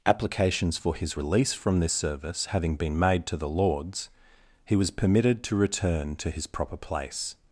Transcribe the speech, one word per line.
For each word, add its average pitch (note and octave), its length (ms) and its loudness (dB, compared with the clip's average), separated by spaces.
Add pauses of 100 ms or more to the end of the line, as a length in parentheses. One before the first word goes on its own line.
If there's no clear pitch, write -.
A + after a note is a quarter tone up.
Applications F#2+ 760 0
for E2+ 160 -2
his D#2+ 240 -6
release E2 380 2
from F#2 260 2
this E2 120 2
service D2+ 580 -4
having E2 280 0
been D#2 240 -2
made F2+ 280 2
to - 100 -4
the D2 100 -4
Lords, E2 600 -2 (560)
he G#2+ 100 2
was G2 160 4
permitted A2+ 520 4
to - 120 -2
return E2+ 640 0
to D#2+ 160 -4
his D#2 160 -6
proper D2+ 300 -6
place. - 580 -8 (160)